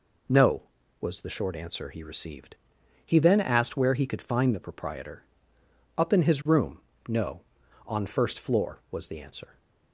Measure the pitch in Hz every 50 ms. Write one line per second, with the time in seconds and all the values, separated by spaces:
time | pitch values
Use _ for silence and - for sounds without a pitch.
0 | _ _ _ _ _ - 127 139 131 98 71 69 - _ _ _ _ _ _ _
1 | - 92 - - - - - - 107 95 87 80 80 85 - - 76 73 - 87
2 | 78 78 76 - - 85 76 67 - - - _ _ _ _ _ _ _ _ _
3 | _ - 160 160 135 170 196 214 196 - 123 120 120 - - 139 131 127 131 123
4 | 139 - - - - - 123 120 131 131 110 90 - - - - - 78 76 69
5 | 69 76 76 - _ _ _ _ _ _ _ _ _ _ _ _ _ _ _ -
6 | 165 - 208 185 147 151 156 139 143 151 160 147 92 67 73 - _ _ _ _
7 | _ - 113 117 98 69 73 87 _ _ _ _ _ _ _ _ - - 113 107
8 | 101 98 - 135 123 107 - - - - 123 107 90 - - _ _ _ - 85
9 | 80 - 82 78 69 69 - - - - _ _ _ _ _ _ _ _